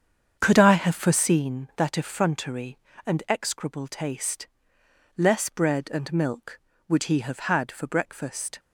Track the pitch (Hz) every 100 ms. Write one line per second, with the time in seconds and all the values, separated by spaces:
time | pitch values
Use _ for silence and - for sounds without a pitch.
0 | _ _ _ _ - 208 196 190 185 -
1 | - - - 165 139 127 135 - 151 -
2 | - - 185 151 - 123 123 127 _ -
3 | - 160 - 220 - - 151 147 135 -
4 | 151 127 - - - _ _ _ _ _
5 | _ - 180 214 - - 160 143 139 151
6 | 139 165 147 120 - - _ _ _ 156
7 | - 151 120 131 - 170 - - 147 160
8 | - - 139 - - - _